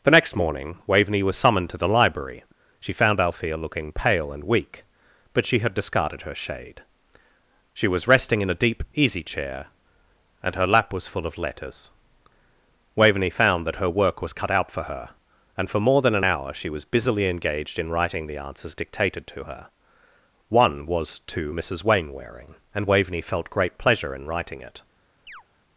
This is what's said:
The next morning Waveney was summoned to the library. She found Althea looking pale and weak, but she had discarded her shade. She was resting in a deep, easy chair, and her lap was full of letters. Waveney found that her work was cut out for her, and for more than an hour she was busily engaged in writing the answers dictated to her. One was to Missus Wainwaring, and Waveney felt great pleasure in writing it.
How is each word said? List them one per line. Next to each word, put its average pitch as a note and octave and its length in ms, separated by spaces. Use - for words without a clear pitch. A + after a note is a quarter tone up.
The - 80
next D#3+ 240
morning D#2+ 520
Waveney G2+ 340
was F#2+ 160
summoned F#2+ 320
to - 80
the F2 120
library. D#2 540
She - 140
found G#2+ 260
Althea E2+ 360
looking D#2 360
pale E2+ 400
and D2 120
weak, G#2 400
but B2+ 140
she B2 140
had G#2 160
discarded E2+ 480
her - 100
shade. - 480
She - 160
was F2+ 200
resting A#2+ 340
in G2 80
a F2 140
deep, A#2 200
easy B2+ 260
chair, C#2 460
and F2+ 140
her F#2 100
lap G#2+ 300
was F#2 140
full E2 200
of D#2 100
letters. C#2 540
Waveney G2 340
found F2+ 380
that D#2+ 80
her F#2 140
work F#2 320
was E2+ 100
cut - 200
out F#2+ 200
for D#2+ 120
her, C#2 260
and F#2 120
for G#2 120
more C3 200
than A#2+ 140
an F#2+ 100
hour D2 300
she - 160
was D2+ 160
busily A2 420
engaged D#2+ 520
in E2 120
writing E2 360
the D2 100
answers C#2+ 380
dictated F2 540
to - 160
her. D2 240
One F2+ 360
was E2 360
to D#2 340
Missus E2 320
Wainwaring, C#2 720
and G2+ 140
Waveney G2 340
felt - 260
great F#2 300
pleasure E2 380
in C#2 100
writing D#2+ 340
it. - 220